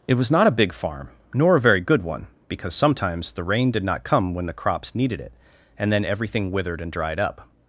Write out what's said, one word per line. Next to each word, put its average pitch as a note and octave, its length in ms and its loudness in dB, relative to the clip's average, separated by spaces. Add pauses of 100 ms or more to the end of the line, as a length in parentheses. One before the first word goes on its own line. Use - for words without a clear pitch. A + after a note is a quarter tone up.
It B2+ 80 4
was A#2+ 160 0
not F3+ 160 6
a G3+ 40 6
big G#2+ 220 2
farm, C#2+ 360 -8 (240)
nor E3 220 4
a C#3 40 4
very A2 200 6
good G2+ 240 2
one, D#2+ 240 -6 (200)
because F#2+ 260 -6
sometimes F#2 580 0
the F2+ 120 -8
rain A2+ 260 2
did A2 140 -2
not F#2 200 -4
come F#2+ 300 0
when F2+ 120 -4
the E2+ 80 -6
crops - 420 -4
needed A#2 240 -2
it, - 140 -14 (440)
and G#2 140 0
then G#2 140 2
everything G2+ 460 -2
withered F2 300 -4
and E2+ 100 -8
dried D#2+ 280 -4
up. - 280 -4 (200)